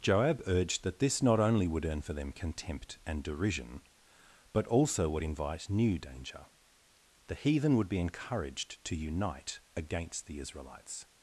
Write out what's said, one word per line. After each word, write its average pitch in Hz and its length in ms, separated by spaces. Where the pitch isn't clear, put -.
Joab 120 460
urged 90 360
that 92 140
this - 240
not 117 180
only 107 280
would 80 180
earn 78 160
for - 120
them 71 180
contempt - 720
and 76 180
derision, 73 580
but 110 160
also 117 420
would 76 140
invite 78 480
new 98 300
danger. 65 460
The 90 80
heathen 147 420
would 101 120
be 95 100
encouraged 82 880
to - 100
unite 78 640
against 85 500
the 73 140
Israelites. 65 680